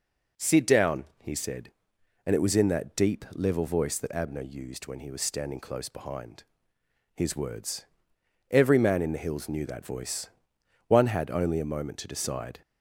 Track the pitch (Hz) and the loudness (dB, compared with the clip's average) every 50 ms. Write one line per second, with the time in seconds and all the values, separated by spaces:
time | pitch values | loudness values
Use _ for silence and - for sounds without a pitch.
0 | _ _ _ _ _ _ _ _ - - - 160 127 - 131 113 98 85 76 65 | _ _ _ _ _ _ _ _ 0 4 4 4 6 6 6 6 6 4 2 -2
1 | 67 _ _ _ _ - 76 - - 71 65 62 58 - _ _ _ _ _ _ | -6 _ _ _ _ -8 -8 -6 -6 -6 -8 -10 -12 -16 _ _ _ _ _ _
2 | _ _ _ _ _ 95 98 73 85 98 95 107 104 98 87 80 - - _ - | _ _ _ _ _ 0 2 2 2 4 4 4 4 4 2 0 -2 -6 _ 2
3 | 101 104 101 - - - - - 92 98 90 85 82 80 87 85 73 71 - - | 2 2 2 -4 -10 -14 -6 -2 -2 0 0 0 -2 0 0 0 0 0 -4 -6
4 | - - - 85 82 71 69 71 65 67 67 69 65 64 64 - - - 65 67 | -6 -6 -4 -6 -6 -6 -6 -10 -10 -10 -10 -12 -12 -10 -12 -12 -12 -12 -12 -12
5 | 71 69 67 67 - - - 73 71 71 67 65 - - 67 64 62 - - - | -10 -12 -8 -6 -6 -4 -4 -4 -6 -6 -8 -10 -8 -8 -8 -8 -8 -10 -12 -12
6 | - 69 69 65 58 58 52 - - _ _ _ _ _ _ _ _ _ _ _ | -10 -10 -10 -10 -10 -14 -18 -20 -20 _ _ _ _ _ _ _ _ _ _ _
7 | _ _ _ - 87 76 - 73 71 64 57 55 - - - - - _ _ _ | _ _ _ -4 -4 -4 -2 -4 -6 -6 -8 -10 -8 -8 -10 -10 -12 _ _ _
8 | _ _ _ _ _ _ _ _ _ _ - 135 135 127 143 127 117 104 95 90 | _ _ _ _ _ _ _ _ _ _ 4 6 8 8 6 6 6 6 4 4
9 | 85 80 80 73 - 85 76 73 - - 76 76 73 64 64 - - - 65 64 | 2 0 -2 -2 -4 -4 -4 -4 -6 -4 -4 -4 -4 -6 -8 -10 -8 -8 -8 -8
10 | 64 - - - - - _ _ _ _ _ _ _ _ _ _ _ _ 110 120 | -8 -8 -8 -8 -10 -12 _ _ _ _ _ _ _ _ _ _ _ _ 6 6
11 | 123 120 107 87 76 - 64 87 90 85 82 82 78 76 76 76 76 69 - - | 6 6 2 -2 -4 -2 0 0 0 2 0 0 -2 -2 -4 -4 -6 -6 -8 -12
12 | - - 64 - - - 67 62 58 60 - - _ _ _ _ | -12 -12 -8 -6 -6 -4 -4 -6 -6 -10 -12 -16 _ _ _ _